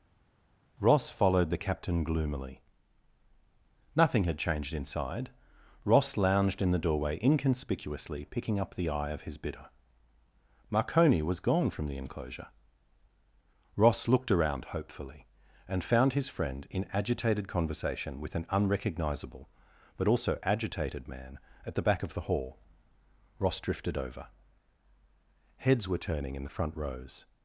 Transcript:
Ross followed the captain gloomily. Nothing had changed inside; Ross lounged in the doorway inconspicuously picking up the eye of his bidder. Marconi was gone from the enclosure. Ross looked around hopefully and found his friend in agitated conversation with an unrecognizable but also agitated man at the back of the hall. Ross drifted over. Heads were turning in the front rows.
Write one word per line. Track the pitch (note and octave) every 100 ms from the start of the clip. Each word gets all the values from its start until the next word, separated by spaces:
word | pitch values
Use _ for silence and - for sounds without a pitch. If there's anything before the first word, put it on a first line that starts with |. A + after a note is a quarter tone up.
| _ _ _ _ _ _ _ _
Ross | G2+ C#3+ -
followed | - G2 F#2 E2
the | E2
captain | G2 F#2 - E2+
gloomily. | D#2+ D#2+ D2+ C#2 C2+ C2 _ _ _ _ _ _ _ _ _ _ _ _ _ D#3
Nothing | E3 A#2 F2
had | D#2
changed | - D#2 D2
inside; | D#2 C#2 E2 C2+ F#2 B2+ - _ - - -
Ross | G2+ A#2+ - -
lounged | F#2+ G2 G2 -
in | F#2
the | F2+
doorway | E2 D2+ D2 D#2
inconspicuously | B2+ D3+ C#3 B2+ - F#2+ D2+ D2 - D2 D2
picking | - - G2+
up | F#2+ -
the | E2+
eye | D2 D2
of | D2+
his | - C#2+
bidder. | D2 - - _ _ _ _ _ _ _ _ _ _
Marconi | G#2+ - E3 E3 F2+
was | D#2 F2+
gone | - D#3+ B2+
from | - D2
the | C2+
enclosure. | C2+ - C2 - - _ _ _ _ _ _ _ _ _ _ _ _ -
Ross | A2+ A2 -
looked | B2 B2+
around | F#2 D2+ C#2 -
hopefully | D#2+ - - C#2 C#2+ - _ _ - -
and | F#2
found | - A#2 C3+
his | C3+ C3
friend | - D2 C2+ C#2+
in | F#2 -
agitated | G2+ G#2 A#2+ A2+ G#2 G2
conversation | F#2 D#2+ D2+ D#2+ C2 - C#2
with | D2+ E2+
an | E2
unrecognizable | G2 G2+ G2 - E2+ D#2 C#2+ C#2 C2 - _ _ _ _ -
but | F#2
also | A#2+ - D#2
agitated | F#2+ G#2+ G#2 - C#2+ C#2+ C2
man | C2 C2 C#2 _ - -
at | F2+
the |
back | F2 F#2+
of | G2 G2
the | -
hall. | E2 C2 - _ - _ _ _ _ _ _
Ross | F#2+ -
drifted | - F2+ - D2
over. | B1+ C2 - _ _ _ _ _ _ _ _ _ _ _ _ _
Heads | C3 C3 F#2+
were | F2
turning | - D#2 C#2 C#2
in |
the | C#2 -
front | D#2+ D#2+
rows. | D2 B1+ C2 - - _